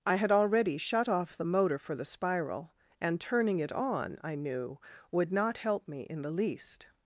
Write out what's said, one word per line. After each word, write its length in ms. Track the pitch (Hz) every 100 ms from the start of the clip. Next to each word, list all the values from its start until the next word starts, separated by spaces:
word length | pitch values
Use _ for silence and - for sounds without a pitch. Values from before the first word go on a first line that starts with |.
I 100 | -
had 160 | 202 208
already 460 | 208 208 220 202 147
shut 300 | - 226 240
off 300 | 180 175 -
the 80 |
motor 320 | 170 185 190 143
for 180 | -
the 100 | 139
spiral, 680 | 131 - 180 180 147 101 165 _ _ _
and 220 | 170 170
turning 380 | - 240 220 185
it 120 | 147
on, 460 | - 262 175 92 -
I 120 | 160
knew, 440 | 147 143 127 123 139 - - -
would 200 | 175 170
not 260 | 190 220 233
help 300 | 226 208 -
me 200 | 143 -
in 120 | 160
the 100 | 147
least. 560 | 165 214 123 - - - _